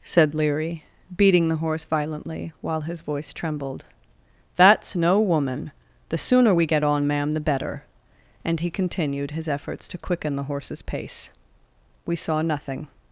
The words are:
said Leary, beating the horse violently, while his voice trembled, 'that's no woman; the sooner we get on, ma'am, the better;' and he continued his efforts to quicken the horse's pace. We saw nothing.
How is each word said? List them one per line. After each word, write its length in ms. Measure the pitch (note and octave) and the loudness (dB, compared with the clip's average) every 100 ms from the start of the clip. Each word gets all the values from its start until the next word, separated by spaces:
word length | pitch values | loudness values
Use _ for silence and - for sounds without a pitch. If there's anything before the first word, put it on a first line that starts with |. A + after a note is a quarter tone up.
said 300 | - - D3+ | 2 4 4
Leary, 520 | D3+ D3+ D3 D#3+ E3 _ _ _ | 2 0 0 -4 -8 _ _ _
beating 340 | F3+ G3 F3 E3 | 4 6 6 4
the 80 | D#3+ | 0
horse 280 | D#3+ D#3+ | -2 -2
violently, 680 | - D#3 D3+ D3+ - D#3+ E3 _ | -2 -2 -2 -6 -8 -8 -8 _
while 200 | E3 D#3+ | -4 -4
his 200 | D#3 E3+ | -4 -8
voice 320 | - D3 D#3 | -6 -6 -6
trembled, 500 | - E3 D3+ C#3 D3+ - _ _ _ _ _ _ - | -6 -6 -4 -6 -8 -14 _ _ _ _ _ _ 6
'that's 380 | F#3 G#3+ - | 6 6 0
no 260 | F3+ E3+ G3 | 0 2 4
woman; 500 | G#3+ D#3+ C3+ B2+ D#3+ _ _ _ _ | 4 2 0 -4 -8 _ _ _ _
the 80 | E3 | -2
sooner 380 | - B3+ A#3+ | 4 6 6
we 140 | E3+ E3 | 4 4
get 180 | D#3 | 2
on, 200 | D3 D3 | 2 2
ma'am, 280 | C#3+ D3 D3 | 2 0 0
the 80 | D3+ | -2
better;' 420 | D3+ C3+ - A2+ - _ _ _ _ _ | 0 -2 -2 -8 -12 _ _ _ _ _
and 160 | D#3+ E3 | -4 -2
he 100 | E3+ | -2
continued 600 | - F#3 - D3 C#3 C#3+ | -2 -2 0 -2 -2 -4
his 180 | D3+ D#3+ | -4 -4
efforts 400 | C#3+ - - - | -4 -6 -10 -10
to 100 | - | -10
quicken 380 | - F3 D3+ C#3 | -4 -2 -2 -4
the 80 | |
horse's 400 | C3+ C#3+ - C#3+ | -4 -6 -6 -8
pace. 460 | - C#3 C3+ - - _ _ _ _ _ _ _ - | -6 -6 -6 -10 -12 _ _ _ _ _ _ _ -4
We 100 | E3+ | -4
saw 260 | - D#3 | 0 0
nothing. 440 | E3 C#3+ - C3 D3+ _ _ | 0 -2 -4 -8 -10 _ _